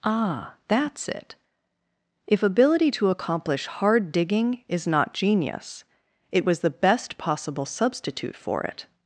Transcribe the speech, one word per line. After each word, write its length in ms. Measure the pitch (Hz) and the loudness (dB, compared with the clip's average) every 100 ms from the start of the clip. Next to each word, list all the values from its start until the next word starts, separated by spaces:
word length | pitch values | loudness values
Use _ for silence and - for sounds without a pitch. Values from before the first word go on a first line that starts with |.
Ah, 520 | 220 220 214 131 - - - | 0 0 0 -2 -8 -18 0
that's 400 | 226 294 - - | 0 0 -4 -8
it; 280 | - - - _ _ _ _ _ _ _ _ - | -8 -10 -20 _ _ _ _ _ _ _ _ -2
if 160 | 208 | 2
ability 480 | 208 190 277 330 320 | 4 4 4 4 2
to 200 | - 196 | 2 0
accomplish 580 | 185 - 165 - 135 - | 0 -2 -2 -2 -4 -4
hard 440 | - 202 226 180 | -2 2 2 2
'digging' 500 | 170 170 208 233 247 - | 0 2 2 0 -2 -4
is 180 | 170 165 | -4 2
not 260 | 151 - | 2 2
genius, 720 | - 190 208 131 - - - _ _ _ _ _ | 0 2 2 0 -6 -14 -18 _ _ _ _ _
it 140 | 185 | 0
was 140 | 180 170 | 2 0
the 100 | 165 | 0
best 480 | - 185 247 - - | 2 2 2 -2 -8
possible 480 | - 151 - 143 | -4 -4 -4 -6
substitute 720 | 139 - 240 - - - 127 | -8 -2 -2 -2 -8 -6 -8
for 280 | - - 101 | -8 -4 -4
it. 240 | - - - _ | -4 -8 -20 _